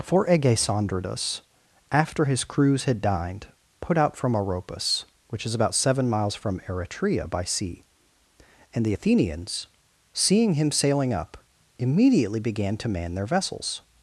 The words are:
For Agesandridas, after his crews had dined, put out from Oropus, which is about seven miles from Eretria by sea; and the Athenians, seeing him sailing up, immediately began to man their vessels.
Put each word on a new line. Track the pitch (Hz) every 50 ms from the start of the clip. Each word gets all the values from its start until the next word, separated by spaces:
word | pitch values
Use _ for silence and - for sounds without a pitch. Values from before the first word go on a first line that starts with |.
| -
For | - 170 190 214
Agesandridas, | - 180 160 139 127 117 - - - 101 104 104 98 98 92 92 98 - - - - - - _ _ _ _ _ _ _ _ _ _
after | 135 147 160 - - - 156
his | 139 131 123 -
crews | - - - 143 139 139 131 -
had | 139 127 104
dined, | 101 104 98 82 85 87 92 104 - - _ _ _ _ _ _
put | - - 175
out | 165 147 143 -
from | - - 127 117
Oropus, | 104 98 98 92 90 - - 82 - - - - - - _ _ _ _ _
which | - 107 -
is | 117 113
about | 113 110 101 -
seven | - - 135 131 135 131 123
miles | 110 107 104 104 -
from | - - 107 95 85 -
Eretria | - 92 90 87 - - - 190 208 170 98 78 85
by | 87 87 90
sea; | - - - 107 87 - - _ _ _ _ _ _ _ _ _ _ _ _ - _ _ _ - _ -
and | 120 113
the | 110
Athenians, | 101 - - 208 240 226 131 87 76 82 90 - - - - _ _ _ _ _ _ _ _ _ _
seeing | - - - 185 220 233 220 165
him | 143 156 147
sailing | - - - 143 139 143 135 127 113
up, | 85 - - - - _ _ _ _ _ _ _
immediately | - 120 127 139 190 247 277 254 170 117 95 107 113
began | 107 120 104 110 101 95 107
to | 110 - 120
man | 98 85 85 85 87
their | 95 101
vessels. | 110 165 190 - - - - - - - - _ _ _ _